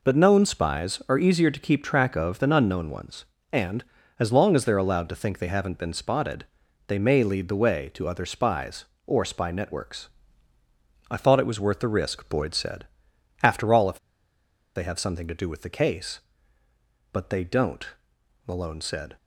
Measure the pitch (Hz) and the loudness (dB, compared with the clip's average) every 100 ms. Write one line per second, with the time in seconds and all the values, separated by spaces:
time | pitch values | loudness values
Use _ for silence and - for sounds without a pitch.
0 | - 135 190 202 202 - 78 71 90 - | 4 6 6 6 4 0 -2 0 -4 -6
1 | - 135 180 170 160 147 - 143 - 147 | -2 2 4 4 2 0 0 0 2 0
2 | 127 85 82 - 135 156 107 90 80 55 | 2 0 -2 0 2 4 4 0 -4 -10
3 | - - - _ _ 135 90 110 - _ | -12 -18 -20 _ _ -2 -2 -6 -10 _
4 | _ _ 113 127 202 151 117 101 95 87 | _ _ 2 4 6 4 4 2 2 0
5 | 85 90 107 92 87 98 95 87 85 85 | -4 -6 -6 -4 -4 -2 -4 -6 -8 -6
6 | - 127 131 - - _ _ _ - 101 | -4 -4 -4 -8 -14 _ _ _ -6 0
7 | 107 139 107 95 92 101 117 80 69 - | 4 4 2 0 -2 0 0 0 -6 -6
8 | 87 87 87 - 120 80 62 - - _ | -6 -6 -8 -2 -2 -2 -6 -14 -20 _
9 | - 135 98 - 87 90 104 69 - - | -2 -2 -2 -4 -4 -4 -6 -8 -10 -16
10 | - _ _ _ _ _ _ _ _ _ | -18 _ _ _ _ _ _ _ _ _
11 | _ - 135 135 - 107 101 98 120 104 | _ 0 4 4 2 -2 -2 -2 0 0
12 | 73 - - 78 - - - - - _ | -2 -8 -6 -4 -2 -4 -6 -10 -16 _
13 | _ _ _ _ 120 - 107 117 95 - | _ _ _ _ 2 2 4 4 4 -4
14 | _ _ _ _ _ _ _ - 90 85 | _ _ _ _ _ _ _ -10 -8 -6
15 | 101 82 82 85 90 76 87 - 147 - | -6 -6 -8 -6 -6 -6 -12 -2 -2 -2
16 | - - _ _ _ _ _ _ _ _ | -12 -14 _ _ _ _ _ _ _ _
17 | _ 101 - 98 87 123 110 - - - | _ -8 -4 -4 0 0 0 -4 -16 -18
18 | _ _ _ _ - 87 85 78 - 82 | _ _ _ _ -10 -8 -8 -8 -8 -10
19 | 73 - | -12 -18